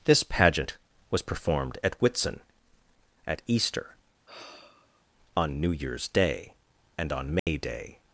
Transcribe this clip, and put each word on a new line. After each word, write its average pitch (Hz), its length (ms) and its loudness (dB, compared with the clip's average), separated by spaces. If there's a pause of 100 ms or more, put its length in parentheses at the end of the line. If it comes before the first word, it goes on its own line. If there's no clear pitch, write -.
This - 180 6
'pageant' - 540 2 (340)
was 92 100 0
performed 78 640 -2
at - 160 -2
Whitsun, - 400 0 (880)
at 76 200 -4
Easter, - 500 -2 (1400)
on 76 260 0
New 87 120 2
Year's 65 360 -6
day, 87 440 0 (460)
and 78 160 -4
on 67 200 -4
May 85 220 0
day. 55 440 -10 (140)